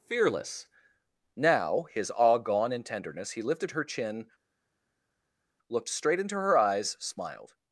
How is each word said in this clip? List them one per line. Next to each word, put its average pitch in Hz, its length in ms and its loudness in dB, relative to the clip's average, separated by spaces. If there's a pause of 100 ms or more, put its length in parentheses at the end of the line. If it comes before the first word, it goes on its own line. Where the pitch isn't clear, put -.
Fearless, 190 600 0 (680)
now, 131 480 2
his 101 300 -6
awe 117 240 6
gone 110 340 0
in 120 120 -6
tenderness, 87 480 -8
he 113 100 -6
lifted 160 280 -4
her 147 140 -4
chin, 113 440 -6 (1400)
looked 113 200 -4
straight 175 300 0
into 202 160 -4
her 190 220 4
eyes, 101 420 2
smiled. 73 560 -12 (160)